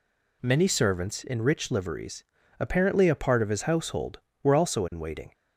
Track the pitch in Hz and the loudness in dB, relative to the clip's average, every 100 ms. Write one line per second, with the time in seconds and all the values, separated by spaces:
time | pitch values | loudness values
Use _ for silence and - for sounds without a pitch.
0 | _ _ _ _ 123 139 190 - 110 90 | _ _ _ _ 0 2 2 4 2 2
1 | 92 - - 117 117 165 - 113 87 65 | -4 -6 -6 -2 0 -2 -2 -2 -2 -8
2 | 55 - _ _ _ _ - 180 190 196 | -10 -14 _ _ _ _ -2 0 2 4
3 | 185 143 - 123 104 104 - 165 - 85 | 4 4 2 2 2 -2 0 -2 -2 -6
4 | 62 - _ _ 139 143 175 117 87 85 | -6 -10 _ _ 2 2 2 -2 -4 -6
5 | 80 71 - _ _ | -8 -8 -14 _ _